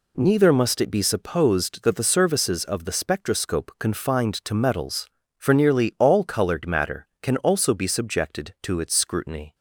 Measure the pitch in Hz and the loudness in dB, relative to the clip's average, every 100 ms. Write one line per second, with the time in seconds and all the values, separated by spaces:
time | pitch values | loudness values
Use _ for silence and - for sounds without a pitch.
0 | _ - 135 214 190 135 123 - - 107 | _ 0 2 6 6 6 2 0 -2 0
1 | 95 101 - 170 143 92 85 - 117 101 | 0 -2 -4 2 4 4 0 0 -2 0
2 | 117 180 185 143 - 85 - 92 85 - | 0 2 2 0 -2 -4 -4 -6 -4 -6
3 | - 190 - 107 - 80 - _ 110 101 | -4 -4 -2 -4 -2 -4 -4 _ -4 -2
4 | - 131 113 - - 107 127 101 67 - | -2 0 -2 -4 -4 0 0 -2 -6 -8
5 | - _ _ _ - 139 147 131 113 _ | -12 _ _ _ 2 4 4 2 0 _
6 | 127 196 185 - 90 82 90 82 73 71 | 4 4 0 -2 0 0 -2 -2 -2 -6
7 | _ _ - 127 156 196 - 101 95 - | _ _ -4 0 0 0 0 0 -2 -4
8 | 117 - 76 - 73 _ - 87 80 - | -4 -4 -4 -6 -12 _ -6 -4 -2 -2
9 | - 87 - 78 76 _ | -2 -4 -6 -12 -12 _